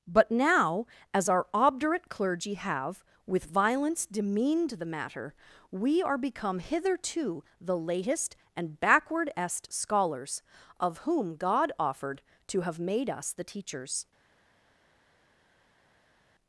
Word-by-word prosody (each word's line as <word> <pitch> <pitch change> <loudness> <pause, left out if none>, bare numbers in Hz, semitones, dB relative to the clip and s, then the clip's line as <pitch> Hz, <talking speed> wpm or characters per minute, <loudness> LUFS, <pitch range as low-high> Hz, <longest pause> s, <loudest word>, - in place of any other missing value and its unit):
But 220 +6 +6
now, 240 - +5 0.3
as 195 0 +3
our 180 -1 +4
obdurate 295 - +3
clergy 190 0 -2
have 180 -3 -4 0.2
with 185 -2 0
violence 250 - +2
demeaned 225 +10 +1
the 195 -7 -7
matter, 155 -2 -7 0.4
we 265 - +2
are 280 -6 +1
become 220 -9 -3
hitherto 330 - -2 0.2
the 185 -1 -1
latest 185 - -1 0.2
and 160 -3 -7
backward 305 - +5
est 175 -1 -3
scholars, 165 -10 0 0.4
of 180 -2 -1
whom 275 - -1
God 190 - +2
offered 140 +1 -3 0.3
to 190 - 0
have 175 -2 -5
made 205 +10 -1
us - - -3
the 175 - -8
teachers. 145 -10 -6
200 Hz, 115 wpm, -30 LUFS, 175-280 Hz, 0.4 s, But